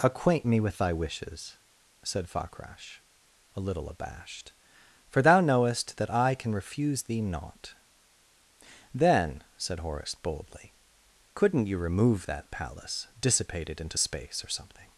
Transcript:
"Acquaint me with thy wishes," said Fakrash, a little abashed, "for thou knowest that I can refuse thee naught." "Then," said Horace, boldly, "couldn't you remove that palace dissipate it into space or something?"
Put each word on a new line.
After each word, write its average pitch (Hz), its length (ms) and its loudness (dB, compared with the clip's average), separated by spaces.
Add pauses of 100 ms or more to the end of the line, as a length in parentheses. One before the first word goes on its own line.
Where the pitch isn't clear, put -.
"Acquaint 151 420 2
me 117 140 4
with 107 200 -2
thy 90 140 2
wishes," - 640 -6 (460)
said 90 240 -4
Fakrash, - 760 -10 (520)
a - 40 -6
little 92 280 -4
abashed, - 640 -14 (560)
"for - 140 2
thou 165 180 10
knowest 123 580 2
that 107 120 -2
I 123 240 2
can 113 220 -2
refuse 143 480 -4
thee 113 180 -4
naught." 82 540 -6 (1160)
"Then," 117 500 4 (140)
said 87 220 -6
Horace, 80 360 -6
boldly, - 580 -8 (600)
"couldn't 170 320 2
you 98 100 0
remove 92 480 4
that 73 240 -8
palace - 600 -10 (100)
dissipate 85 500 0
it 80 100 -10
into 80 200 -6
space - 480 -6
or - 40 -18
something?" - 380 -12 (100)